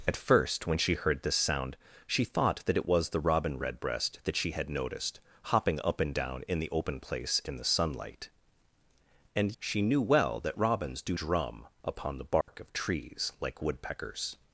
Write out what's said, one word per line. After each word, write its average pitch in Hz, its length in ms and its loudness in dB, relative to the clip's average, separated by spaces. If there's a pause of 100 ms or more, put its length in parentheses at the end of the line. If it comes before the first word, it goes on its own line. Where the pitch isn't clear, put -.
At 90 100 0
first - 480 4
when 80 120 2
she 85 180 2
heard 73 260 0
this 76 140 0
sound 65 420 0 (300)
she - 180 0
thought - 400 2
that 87 120 4
it - 100 0
was 85 220 4
the 85 100 0
robin 78 400 2
redbreast 65 680 -4
that - 100 0
she - 160 0
had - 180 -4
noticed 67 500 -4 (240)
hopping 92 400 2
up - 160 0
and 73 140 0
down 65 340 -2
in 85 120 0
the 78 120 -2
open 76 280 0
place - 460 -2
in 71 120 -6
the - 160 0
sunlight, 78 560 -2 (1040)
and 104 220 0
she - 240 -2
knew 127 180 4
well 104 400 2
that - 180 -4
robins 101 440 0
do 92 120 0
drum 73 540 -2 (160)
upon - 340 -4
the 64 120 -10
bark - 280 2
of - 140 -14
trees - 680 -4
like 67 220 -6
woodpeckers. - 760 -6 (180)